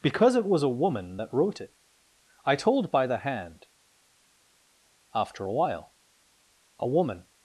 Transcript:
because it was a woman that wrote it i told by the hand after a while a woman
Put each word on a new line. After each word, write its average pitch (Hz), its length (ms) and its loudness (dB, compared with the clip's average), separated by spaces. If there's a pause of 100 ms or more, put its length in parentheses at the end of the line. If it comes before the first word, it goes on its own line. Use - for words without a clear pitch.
because 220 320 4
it 226 120 2
was 170 160 4
a 127 140 0
woman 101 420 -2
that 107 160 -8
wrote 147 280 0
it 95 140 -16 (720)
i 139 100 2
told 226 360 0
by 131 160 2
the 123 100 -2
hand 95 480 -8 (1500)
after 101 320 -4
a 95 80 -4
while 127 400 -4 (880)
a - 80 -4
woman 123 400 -2 (180)